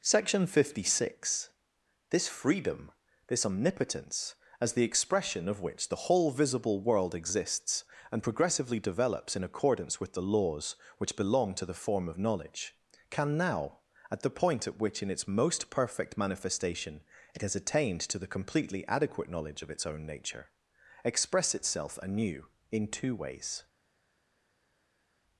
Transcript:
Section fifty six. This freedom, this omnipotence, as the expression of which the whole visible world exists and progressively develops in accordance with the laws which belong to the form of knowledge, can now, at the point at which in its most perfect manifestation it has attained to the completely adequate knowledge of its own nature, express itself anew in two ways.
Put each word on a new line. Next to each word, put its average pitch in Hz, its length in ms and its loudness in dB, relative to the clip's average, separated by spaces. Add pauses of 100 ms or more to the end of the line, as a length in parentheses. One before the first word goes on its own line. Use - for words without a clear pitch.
Section 202 440 4
fifty - 580 4
six. - 480 -4 (560)
This - 180 4
freedom, 135 640 0 (380)
this 123 180 2
omnipotence, - 880 0 (260)
as 117 140 0
the 123 80 4
expression 117 680 2
of 101 140 -2
which - 280 -4
the - 200 -4
whole 175 220 6
visible 123 500 2
world 98 320 4
exists - 720 -2 (280)
and 113 120 -4
progressively 123 580 2
develops 104 560 0
in 95 80 -2
accordance 98 560 2
with 92 140 -4
the 90 100 -2
laws 92 540 2 (220)
which - 180 -4
belong 107 380 2
to - 100 -6
the 87 100 -8
form 95 340 -2
of 80 80 -6
knowledge, 95 640 -4 (320)
can 147 260 0
now, 117 420 -2 (300)
at - 140 -6
the 131 80 2
point 156 380 2
at - 100 -10
which 104 240 -2
in 98 80 -2
its - 160 -4
most 117 420 0
perfect - 480 -2
manifestation 92 840 -2 (320)
it - 60 -12
has 101 160 -2
attained 107 460 0
to - 160 -6
the 92 140 -8
completely 95 540 -2
adequate 131 420 0
knowledge 78 340 -6
of 78 80 -12
its - 140 -6
own 78 220 -6
nature, 71 440 -10 (520)
express - 540 0
itself - 440 -4
anew 95 460 -2 (240)
in 107 160 0
two 123 300 -4
ways. 69 480 -8 (1800)